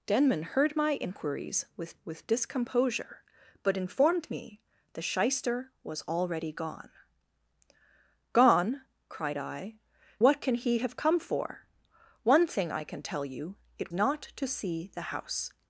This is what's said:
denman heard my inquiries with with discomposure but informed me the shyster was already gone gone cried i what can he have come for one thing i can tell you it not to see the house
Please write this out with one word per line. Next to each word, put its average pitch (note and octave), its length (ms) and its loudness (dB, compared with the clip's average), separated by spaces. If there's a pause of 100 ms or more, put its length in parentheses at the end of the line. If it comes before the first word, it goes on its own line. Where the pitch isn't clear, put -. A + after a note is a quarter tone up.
denman A3 380 4
heard D4 320 0
my D4+ 180 2
inquiries - 720 -4 (120)
with - 280 -8
with - 220 -10
discomposure A#3+ 960 -2 (400)
but G3 140 2
informed D4 520 2
me E3+ 320 -10 (320)
the - 80 -8
shyster A#3+ 680 -2 (120)
was D#3 240 -6
already E3 440 -2
gone D#3+ 400 -8 (1400)
gone A#3 480 6 (280)
cried D3 280 -6
i C#3+ 400 -8 (420)
what C4+ 200 6
can B3 140 0
he A#3+ 240 0
have B3 180 -2
come D#4+ 240 2
for - 460 -6 (580)
one D#4 220 6
thing F3 260 -4
i D3+ 120 -4
can D3 180 -10
tell C#3+ 220 -6
you C#3+ 320 -8 (220)
it - 140 -6
not A3 300 0 (140)
to C4+ 120 -4
see F3 460 -4
the E3+ 80 -8
house - 500 -4 (180)